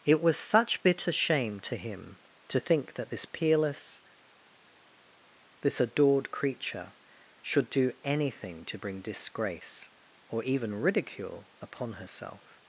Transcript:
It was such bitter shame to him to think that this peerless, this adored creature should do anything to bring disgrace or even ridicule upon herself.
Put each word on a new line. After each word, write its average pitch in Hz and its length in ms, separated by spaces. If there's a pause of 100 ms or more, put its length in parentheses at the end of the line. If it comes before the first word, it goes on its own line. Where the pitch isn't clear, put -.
It 151 160
was 165 160
such - 480
bitter 180 300
shame 123 500
to - 140
him 92 440 (280)
to - 140
think 151 340
that 117 160
this - 160
peerless, 156 760 (1600)
this 139 200
adored 139 500
creature 110 640 (500)
should - 260
do 127 240 (120)
anything 123 600
to 101 120
bring 98 240
disgrace - 880 (400)
or 113 160
even 123 300
ridicule 104 760 (140)
upon 117 320
herself. - 720